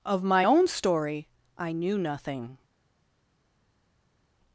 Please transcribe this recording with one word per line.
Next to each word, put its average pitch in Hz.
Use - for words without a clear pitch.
Of 196
my 190
own 302
story 151
I 170
knew 175
nothing. 139